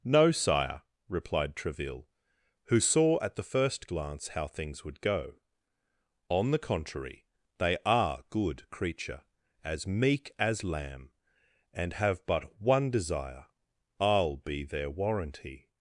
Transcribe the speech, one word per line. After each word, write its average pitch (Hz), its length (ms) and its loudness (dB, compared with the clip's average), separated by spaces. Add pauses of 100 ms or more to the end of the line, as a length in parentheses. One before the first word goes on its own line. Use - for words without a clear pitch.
"No, 151 280 8
sire," 71 500 2 (260)
replied 78 480 -2
Tréville, 69 500 -6 (580)
who 120 160 4
saw 160 420 4
at 101 140 -4
the - 80 -6
first - 460 -2
glance 73 420 -6
how 78 180 -4
things 76 380 -10
would 76 160 -12
go, 98 340 -2 (920)
"on 101 220 2
the 151 80 2
contrary, 78 680 -6 (320)
they 87 280 2
are 101 440 2
good 92 420 -2
creature, - 520 -6 (400)
as 78 240 -6
meek 127 520 0
as 110 240 0
lamb, 71 480 -6 (640)
and 87 220 -4
have 101 300 0
but - 360 -2
one 131 300 2
desire, 73 560 -4 (520)
I'll 98 380 2
be 73 280 -4
their 71 260 -4
warranty. 80 800 -6 (120)